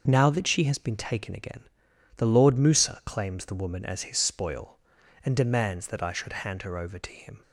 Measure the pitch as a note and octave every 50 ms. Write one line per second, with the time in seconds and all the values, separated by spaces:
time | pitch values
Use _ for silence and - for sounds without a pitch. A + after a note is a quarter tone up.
0 | _ - C3 C3 C3+ D3 D3 F3+ F#3 - - - D#3+ C#3 C#3+ - _ A#2+ A2 G#2+
1 | - - A#2+ G#2+ - - F#2 F#2+ - - - - - _ _ _ _ _ _ _
2 | _ _ - - B2 A2+ A2 A#2+ C3 C#3+ C3 B2 C#3 D#3 D#3 - - - - -
3 | _ - - A2+ G2+ F#2+ F#2+ F#2 - - G2+ F#2 F#2+ F2+ F2+ F2+ - - F#2 -
4 | - - - - - - - - G2 E2 C#2 A#1+ A1 - - _ _ _ _ _
5 | _ _ _ _ - C3+ C3 B2 B2+ A#2+ B2 A#2+ A2+ G2+ F2+ F2 - - - -
6 | F2 F2 F2 - - - - - - G#2+ F#2+ F#2+ - F#2+ F2 F2 E2+ F2 G#2 -
7 | - - - - - - G2+ - _ _